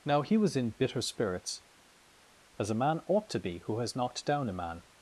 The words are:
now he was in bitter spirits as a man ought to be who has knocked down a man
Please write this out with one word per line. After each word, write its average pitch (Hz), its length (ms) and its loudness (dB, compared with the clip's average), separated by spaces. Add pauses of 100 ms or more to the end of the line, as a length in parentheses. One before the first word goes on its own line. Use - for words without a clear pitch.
now 147 180 2
he 208 160 4
was 208 180 4
in 120 140 2
bitter 123 320 0
spirits - 600 -4 (960)
as 107 120 -2
a 113 40 0
man 147 320 2
ought 208 240 2
to 107 100 -2
be 87 260 -6
who 110 140 -2
has 117 160 -4
knocked 123 280 -4
down 143 240 0
a 98 40 -2
man 87 320 -8 (180)